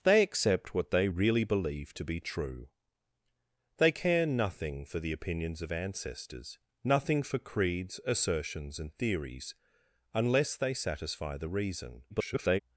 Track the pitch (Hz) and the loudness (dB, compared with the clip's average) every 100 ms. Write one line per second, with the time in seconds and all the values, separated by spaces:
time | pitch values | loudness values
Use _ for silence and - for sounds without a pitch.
0 | 185 214 196 - 110 92 - 92 82 90 | 8 6 6 2 2 2 2 -2 2 2
1 | 98 87 107 117 107 101 82 73 71 - | 4 4 4 4 2 0 0 -4 -8 -8
2 | 76 82 - - 71 64 60 _ _ _ | -4 -4 -4 -6 -6 -8 -14 _ _ _
3 | _ _ _ _ _ _ _ - 160 - | _ _ _ _ _ _ _ 2 2 4
4 | 180 170 160 127 104 - 78 69 71 87 | 2 2 2 2 0 -2 -6 -6 -6 -4
5 | 80 78 - 82 82 80 80 82 95 98 | -2 -4 -2 -2 -2 -4 -4 -4 -4 -6
6 | - 62 - 64 60 - _ _ 123 139 | -8 -10 -12 -12 -14 -18 _ _ 2 2
7 | - 147 143 131 - - 92 87 90 - | 2 0 0 -4 -2 0 2 2 -4 -6
8 | - 120 - 80 76 78 73 71 76 - | -4 -2 0 0 -2 -8 -8 -8 -10 -4
9 | 120 87 69 64 - - _ _ _ _ | -2 0 -4 -10 -14 -16 _ _ _ _
10 | _ 113 120 131 147 - 131 135 - 73 | _ 0 4 2 2 -2 -2 -2 -4 -4
11 | 78 - 78 71 80 98 101 87 62 62 | -6 -6 -6 -4 -2 -2 -2 -4 -10 -14
12 | _ 104 - 131 92 95 _ | _ -4 -2 0 2 2 _